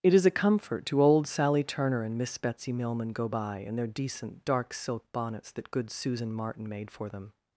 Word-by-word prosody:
It 185 +1 +8
is 190 -1 +8
a 185 - +9
comfort 205 +3 +2
to 140 0 +5
old 150 +1 +8
Sally 145 -1 +3
Turner 135 -4 0
and 110 +1 -4
Miss 125 0 -2
Betsy 120 +1 -4
Milman 115 -2 -3
go 115 +1 -2
by 105 -3 -3
in 100 +3 -7
their 120 -1 -1
decent 115 -1 -7
dark 125 -3 +1
silk 115 -3 -5
bonnets 115 -3 -5
that - - -11
good 125 -5 -2
Susan 120 -3 -3
Martin 110 0 -6
made 105 0 -9
for 105 -1 -8
them. 100 +1 -13
120 Hz, 215 wpm, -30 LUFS, 110-135 Hz, -, a